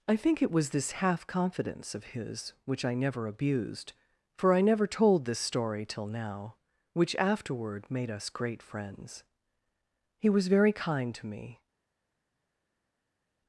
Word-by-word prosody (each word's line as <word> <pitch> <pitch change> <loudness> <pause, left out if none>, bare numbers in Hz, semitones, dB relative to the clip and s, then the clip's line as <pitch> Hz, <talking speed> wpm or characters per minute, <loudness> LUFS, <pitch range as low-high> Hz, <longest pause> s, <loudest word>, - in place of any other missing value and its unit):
I 215 - +5
think 315 +6 +2
it 270 - +3
was 160 -4 +2
this 140 -2 0
half 185 -3 0
confidence 180 0 -3
of - - -11
his, - - -7
which 135 0 -3
I 125 -2 0
never 125 -3 -2
abused, 125 +1 -3 0.4
for 185 -1 +5
I 185 - +5
never 210 +1 +5
told 195 - +5
this 120 -2 -2
story 110 -3 -2
till 110 -1 -7
now, 105 -1 -8 0.4
which 170 0 +2
afterward 125 - -1
made 125 -2 -3
us 105 0 -5
great 120 -3 -5
friends. 100 -3 -11 0.9
He 215 - +3
was 200 -2 +4
very 200 +2 +7
kind 135 - -2
to 110 - -11
me. 110 +3 -12
135 Hz, 145 wpm, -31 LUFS, 110-185 Hz, 0.9 s, very